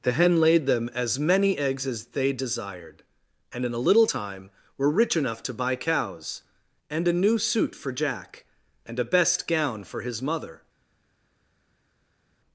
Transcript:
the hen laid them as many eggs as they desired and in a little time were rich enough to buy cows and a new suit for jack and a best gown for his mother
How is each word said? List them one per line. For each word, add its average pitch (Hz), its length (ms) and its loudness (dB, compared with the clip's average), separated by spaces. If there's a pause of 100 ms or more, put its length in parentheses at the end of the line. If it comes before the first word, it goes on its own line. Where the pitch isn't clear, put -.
the 123 100 2
hen 170 280 4
laid 160 240 4
them 120 280 0
as 123 260 -2
many 190 380 2
eggs 135 280 -2
as 117 200 -6
they 139 280 -2
desired 101 680 -8 (500)
and 123 120 -4
in 120 80 -4
a 120 60 -2
little 202 280 6
time 98 460 -6 (260)
were 139 120 2
rich 175 280 2
enough 123 260 -2
to 123 100 -8
buy 127 220 0
cows 123 680 -4 (460)
and 165 180 -2
a 170 60 4
new 196 240 4
suit - 380 0
for - 160 -6
jack 127 540 -6 (420)
and 120 120 -4
a 120 60 2
best 175 420 2
gown 143 360 0
for - 180 -8
his 117 220 -6
mother 131 400 -6 (1900)